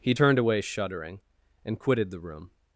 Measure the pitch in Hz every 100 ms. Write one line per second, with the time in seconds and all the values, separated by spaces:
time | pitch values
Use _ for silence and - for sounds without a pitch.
0 | 131 120 143 131 113 107 - - 98 92
1 | 80 98 _ _ _ _ - 110 - 120
2 | 98 92 85 76 - _ _